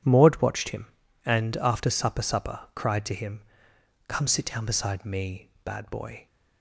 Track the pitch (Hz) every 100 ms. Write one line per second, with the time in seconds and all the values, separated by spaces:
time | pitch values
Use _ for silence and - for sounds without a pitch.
0 | 139 127 156 - 120 - - 104 113 _
1 | _ _ - 113 113 113 127 110 127 -
2 | 117 - - 110 - - - - 117 104
3 | 107 95 104 104 - _ _ _ _ _
4 | - - 139 - - 117 107 107 101 98
5 | 101 95 95 92 - _ - 104 104 107
6 | - - _ _ _ _